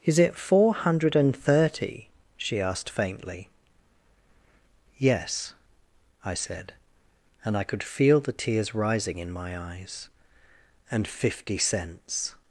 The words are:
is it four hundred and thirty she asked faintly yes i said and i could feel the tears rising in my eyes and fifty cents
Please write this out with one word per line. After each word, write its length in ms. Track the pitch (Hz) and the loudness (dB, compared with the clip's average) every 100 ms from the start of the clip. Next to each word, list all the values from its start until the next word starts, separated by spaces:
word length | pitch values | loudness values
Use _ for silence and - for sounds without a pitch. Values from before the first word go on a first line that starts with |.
is 140 | - 156 | 4 4
it 180 | 170 | 4
four 380 | - - 190 226 | 2 4 6 6
hundred 420 | 214 175 165 156 | 4 2 2 4
and 200 | 151 139 | 6 4
thirty 720 | - - 143 160 - 98 - - _ _ | 2 4 4 4 0 -8 -8 -18 _ _
she 240 | _ - 107 | _ -4 -2
asked 300 | 95 92 - | -2 -4 -6
faintly 600 | - 98 92 90 90 95 _ _ _ _ _ _ _ _ _ _ _ _ _ _ _ | -4 -4 -4 -12 -14 -16 _ _ _ _ _ _ _ _ _ _ _ _ _ _ _
yes 560 | 135 107 - - - - _ _ _ _ _ _ | 2 2 -2 -8 -8 -16 _ _ _ _ _ _
i 80 | 98 | -8
said 400 | 90 - 90 92 _ _ _ _ _ _ _ | -6 -6 -10 -14 _ _ _ _ _ _ _
and 120 | 113 104 | -4 -2
i 60 | |
could 200 | 98 104 | -2 -6
feel 360 | - - 139 147 | -8 2 4 4
the 140 | 139 | 2
tears 400 | - - 110 104 | -6 -2 -2 -2
rising 440 | 110 107 110 98 87 | -2 0 0 -4 -8
in 140 | 87 | -8
my 260 | 90 90 90 | -8 -8 -8
eyes 520 | 87 90 92 - - _ _ _ _ _ _ _ _ | -10 -12 -14 -16 -18 _ _ _ _ _ _ _ _
and 180 | 113 101 | -4 -4
fifty 500 | - 120 - - 95 | -2 -2 -2 -8 -4
cents 760 | - 101 87 85 - - - - _ | -2 -2 -6 -14 -10 -8 -8 -12 _